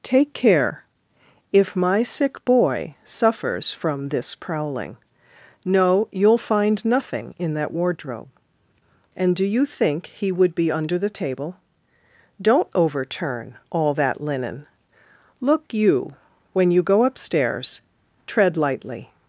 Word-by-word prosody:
Take 280 +3 +3
care: - - +3 0.7
if 195 0 +4
my 185 +3 +2
sick 275 +3 -3
boy 250 -1 +2
suffers 225 -1 0
from 140 -4 -4
this 135 -4 +1
prowling! 150 -6 -6 0.7
No, 185 +2 +3
you'll 210 +4 +5
find 215 -2 0
nothing 245 +4 -2
in 170 -3 -3
that 150 -1 -3
wardrobe. 165 -9 -4 0.9
And 180 -1 +1
do 190 +2 0
you 235 +8 +2
think 170 - -2
he 200 -2 -4
would 180 -2 +2
be 165 -1 +1
under 155 +3 -1
the 205 +3 -1
table? 145 -2 -6 0.8
Don't 230 - +4
overturn 135 -6 -2
all 155 -3 +1
that 140 -1 -1
linen. 140 -2 -5 0.7
Look 300 +1 0
you, 215 -2 +2 0.4
when 185 -2 +3
you 180 +1 +5
go 195 +6 +4
upstairs, 260 +1 -1 0.5
tread 190 -6 +2
lightly." 145 -4 -3
180 Hz, 125 wpm, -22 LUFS, 150-215 Hz, 0.9 s, you'll